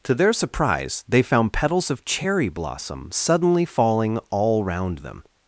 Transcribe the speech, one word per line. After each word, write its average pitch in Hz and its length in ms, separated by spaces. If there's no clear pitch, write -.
To 131 120
their 190 180
surprise, 98 720
they 123 140
found 113 320
petals 170 380
of 131 140
cherry 185 440
blossom 69 600
suddenly 175 540
falling 113 520
all 107 340
round 90 360
them. 67 260